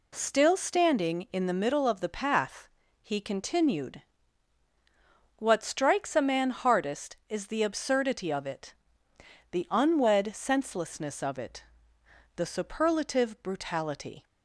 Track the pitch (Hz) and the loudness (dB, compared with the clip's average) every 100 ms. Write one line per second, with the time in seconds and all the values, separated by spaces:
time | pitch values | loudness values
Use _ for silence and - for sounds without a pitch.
0 | _ - - 269 302 381 - 359 339 254 | _ -10 -2 4 4 4 0 2 4 4
1 | 165 170 190 185 185 180 214 294 262 202 | 0 -2 -4 -2 0 0 0 2 0 0
2 | 175 - 277 233 131 - - _ _ _ | -4 -4 0 0 -2 -10 -20 _ _ _
3 | - 208 - 196 - 349 311 165 131 - | -6 -6 -4 -6 -2 2 2 0 -6 -12
4 | _ _ _ _ _ _ _ _ _ _ | _ _ _ _ _ _ _ _ _ _
5 | _ _ _ _ 220 214 - - 277 392 | _ _ _ _ 4 4 2 0 2 2
6 | - 311 277 262 262 226 254 214 143 143 | 2 2 2 2 0 0 4 4 2 -8
7 | - - _ 214 196 220 214 202 - 269 | -12 -18 _ -8 -6 -2 -2 -2 0 0
8 | 269 247 175 143 139 131 - _ _ _ | 0 -2 -2 -2 -4 -12 -16 _ _ _
9 | _ _ - - _ 180 - 202 294 330 | _ _ -20 -20 _ -6 0 2 4 4
10 | 233 202 208 - - 269 - 190 160 - | 6 4 2 -6 0 0 0 -6 -6 -6
11 | 151 - 143 135 113 - - _ _ _ | -8 -4 -6 -6 -10 -12 -20 _ _ _
12 | _ - _ - 170 - 175 - 320 320 | _ -20 _ -6 -6 -4 -8 0 0 0
13 | 294 262 233 214 185 190 - 165 156 139 | 0 0 0 -4 -8 -8 -4 -4 -4 -6
14 | 120 107 _ _ | -10 -14 _ _